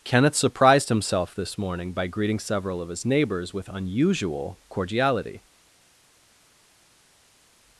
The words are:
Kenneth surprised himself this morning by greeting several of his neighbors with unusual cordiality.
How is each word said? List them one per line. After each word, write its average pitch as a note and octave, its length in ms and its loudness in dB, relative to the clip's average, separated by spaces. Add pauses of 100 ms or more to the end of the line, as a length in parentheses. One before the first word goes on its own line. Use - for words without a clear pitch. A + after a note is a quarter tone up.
Kenneth C3+ 320 4
surprised C3+ 540 4
himself G2+ 460 0
this - 240 -6
morning F2+ 340 -4
by F#2 140 -4
greeting G#2+ 320 -2
several F#2+ 420 -4
of E2+ 80 -8
his E2+ 160 -10
neighbors A2+ 480 0
with F#2+ 160 -8
unusual F#2+ 960 -2
cordiality. G#2+ 760 -2 (2500)